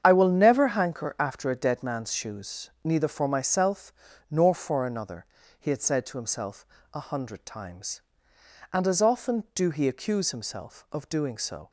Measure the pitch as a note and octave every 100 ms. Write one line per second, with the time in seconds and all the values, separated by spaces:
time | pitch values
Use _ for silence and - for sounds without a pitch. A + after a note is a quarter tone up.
0 | F#3 F#3 F#3 F#3 G#3+ B3 C#4 G#3 F3+ -
1 | D#3 - C#3+ - C#3 B2+ C3 B2 B2+ A#2
2 | A2+ - A2 G#2 G2 - - _ D#3+ D#3+
3 | D3 - C#3 C#3 C3 - F#3+ G3+ - _
4 | - - _ D3+ F3 E3+ - C#3+ B2+ A#2
5 | G#2+ F2 - _ - _ - C#3 - C3+
6 | B2 C3+ A2 - G2+ - _ _ _ D3+
7 | - C#3+ B2+ G#2 - A2 F#2+ F2+ - -
8 | _ _ _ _ - - - F#3 F#3 F3+
9 | G#3+ B3 - A#3 - - F3+ D3+ C3+ B2+
10 | - G#3 F#3 A#2+ - G2+ E2+ - _ D3+
11 | - D#3 C#3+ A2 - D#2 D#2